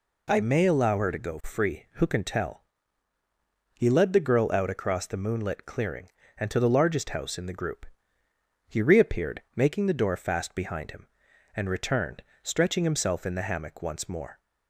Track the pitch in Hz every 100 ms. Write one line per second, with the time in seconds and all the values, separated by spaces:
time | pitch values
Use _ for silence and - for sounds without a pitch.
0 | _ _ - 214 110 143 185 147 117 101
1 | 98 82 82 80 - - 101 78 _ -
2 | 165 127 90 117 78 - _ _ _ _
3 | _ _ _ _ _ _ _ _ 120 135
4 | 196 190 151 - 110 98 92 95 104 92
5 | - 101 104 113 101 - - - 104 65
6 | - _ _ - 107 123 120 127 170 156
7 | - 80 69 - 90 90 87 - - _
8 | _ _ _ _ _ _ _ 117 113 220
9 | - - 78 - _ - 143 202 196 147
10 | 104 87 - 85 - - 90 82 78 -
11 | _ _ _ _ _ - 98 92 - 131
12 | 76 - _ _ - - 175 - 170 151
13 | 98 87 95 90 92 85 76 - 85 73
14 | - 85 69 - _ _